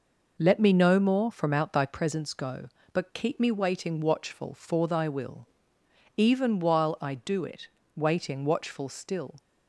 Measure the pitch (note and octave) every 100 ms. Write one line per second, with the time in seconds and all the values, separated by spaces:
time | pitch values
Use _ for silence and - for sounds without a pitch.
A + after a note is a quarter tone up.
0 | _ _ _ _ E3+ G3+ G#3 F3+ F3+ F#3+
1 | G3 F#3+ A3+ - D3+ D3 D#3 D3 C3+ -
2 | E3 D#3 D3 - C3 B2+ - _ _ F#3
3 | F3+ - A#3 - A#3+ G#3 F#3 F#3 E3+ D#3+
4 | D#3 D#3 - - C3+ C3 - E3 E3 E3
5 | D#3 C#3 A#2+ A#2+ - _ _ _ _ _
6 | _ - A3 B3+ B3+ G3+ E3+ D#3+ D#3 D#3+
7 | C#3+ C3 - G3 D3+ - - _ _ -
8 | D3+ E3+ - C3+ C#3+ E3 - - C3+ -
9 | - F#3 C3 C#3+ _ _